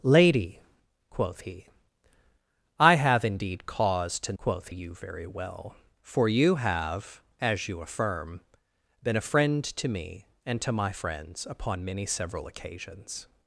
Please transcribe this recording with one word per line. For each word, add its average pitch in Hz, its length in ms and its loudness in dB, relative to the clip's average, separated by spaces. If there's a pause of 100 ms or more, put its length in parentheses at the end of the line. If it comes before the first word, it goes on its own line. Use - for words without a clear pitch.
"Lady," 135 560 6 (520)
quoth 90 300 -2
he, 90 260 -12 (1120)
"I 165 160 10
have 135 280 4
indeed 98 440 -4
cause 90 540 0
to - 180 -6
quoth 90 300 -4
you 90 260 -10
very 87 340 -10
well, 92 480 -10 (260)
for 117 260 2
you 143 280 4
have, 87 680 -4 (180)
as 113 280 -2
you 85 140 -6
affirm, 87 580 -6 (640)
been 117 120 0
a 110 40 2
friend 147 440 2
to - 240 -6
me 87 380 -6 (180)
and 120 180 -4
to 123 100 -2
my 101 200 -2
friends 82 560 -8
upon 92 360 -6
many 95 200 -4
several 87 440 -6
occasions." - 800 -14 (180)